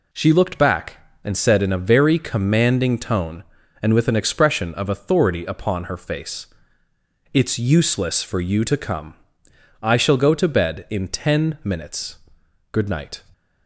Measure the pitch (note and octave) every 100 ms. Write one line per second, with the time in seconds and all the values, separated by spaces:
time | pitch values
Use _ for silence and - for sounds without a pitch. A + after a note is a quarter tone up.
0 | _ - D#3 D#3+ F#3 - C#3+ E2+ - -
1 | _ _ G#2+ F#2+ - G2+ G2 F#2 F#2 B2
2 | D3+ D#3+ - A2+ G2 A2 A#2+ B2+ B2+ A#2
3 | - A2 E2 E2+ - _ _ _ A2 A2
4 | A#2 A2 - - D3+ - F2 E2 G2 G2
5 | - F3+ A2 E2+ E2+ F#2 - F2+ F2+ F2+
6 | - D2 - - - _ _ _ _ _
7 | _ _ _ C#3 B2 - A#2+ E3 D#3+ -
8 | E2+ - - F#2+ F2+ G#2 A2+ C#3+ - E2
9 | D#2 - _ _ _ _ _ _ A2 A#2+
10 | - C3+ C#3+ D#3+ F3 C#3 E2 D#2+ - G#2+
11 | F#2+ - D3+ D3+ D#3+ D3 G#2 F2 D2 -
12 | - - - _ _ _ _ A2 G2+ E2
13 | C#2+ - _ _ _ _